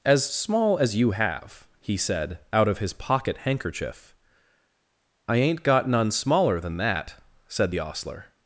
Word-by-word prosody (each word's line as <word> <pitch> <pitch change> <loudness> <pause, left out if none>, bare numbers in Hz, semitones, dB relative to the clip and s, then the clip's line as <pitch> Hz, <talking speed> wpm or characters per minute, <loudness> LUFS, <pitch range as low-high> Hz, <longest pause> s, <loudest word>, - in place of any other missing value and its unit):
"As 140 0 +4
small 215 +1 +2
as 125 -7 +2
you 120 +1 +3
have," 110 +1 -4
he 105 - -4
said, 90 -2 -2
out 110 -1 +5
of 100 -1 0
his 100 -4 -4
pocket 130 0 -1
handkerchief. 130 -11 -5 1.1
"I 115 - +1
ain't 160 +6 +2
got 130 -2 +4
none 115 -3 +2
smaller 120 - +2
than 85 -1 -7
that," - - -2 0.3
said 90 - 0
the 90 0 -3
ostler. 75 -2 -8
115 Hz, 155 wpm, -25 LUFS, 100-140 Hz, 1.1 s, out